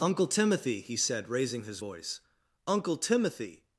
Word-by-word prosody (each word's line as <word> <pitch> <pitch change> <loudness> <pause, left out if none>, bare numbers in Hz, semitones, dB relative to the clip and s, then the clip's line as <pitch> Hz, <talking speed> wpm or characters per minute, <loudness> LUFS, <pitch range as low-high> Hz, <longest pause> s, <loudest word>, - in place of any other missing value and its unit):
"Uncle 185 +3 +3
Timothy," 180 - +2
he 120 +3 -8
said, 110 -2 +1
raising 120 -1 -1
his 105 -2 -10
voice. 95 -4 -7 0.5
"Uncle 190 -4 +1
Timothy!" 225 -4 0
130 Hz, 145 wpm, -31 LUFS, -, 0.5 s, Uncle